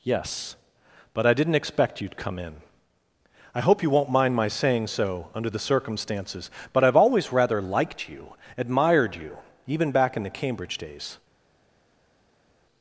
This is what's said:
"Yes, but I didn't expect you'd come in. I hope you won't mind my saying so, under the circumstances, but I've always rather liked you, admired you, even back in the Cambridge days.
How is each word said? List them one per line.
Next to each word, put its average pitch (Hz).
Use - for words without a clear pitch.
"Yes, -
but 113
I 120
didn't 156
expect -
you'd 98
come 92
in. 82
I 123
hope 190
you 165
won't 143
mind 127
my 110
saying 117
so, 95
under 113
the 104
circumstances, 104
but 131
I've 127
always 202
rather 117
liked 98
you, 73
admired 127
you, 78
even 151
back 131
in 113
the 98
Cambridge 107
days. 76